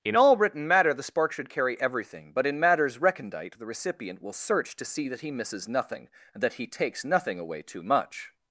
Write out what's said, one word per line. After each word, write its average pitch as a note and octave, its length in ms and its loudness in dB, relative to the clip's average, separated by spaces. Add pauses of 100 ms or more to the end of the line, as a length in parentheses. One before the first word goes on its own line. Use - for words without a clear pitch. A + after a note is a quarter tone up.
In G#3+ 120 -2
all C4 200 10
written F#3 320 0
matter E3+ 280 4
the C#3 80 -10
spark D#3+ 280 0
should - 180 -8
carry B2+ 300 -2
everything; G2+ 540 -4
but C3 140 0
in C#3+ 120 -2
matters D#3 380 4
recondite G#2 600 -2
the A2+ 80 -10
recipient A2 520 -8
will G2+ 140 -8
search - 440 -2
to B2+ 80 -8
see D3 220 -6
that B2+ 140 -8
he D3+ 80 -8
misses A#2+ 380 -6
nothing, A#2 420 -4 (240)
and G2+ 80 -6
that A#2+ 120 2
he A#2+ 120 -6
takes - 400 -4
nothing C#3 320 0
away E2 240 -8
too E2+ 220 -12
much. - 480 0 (180)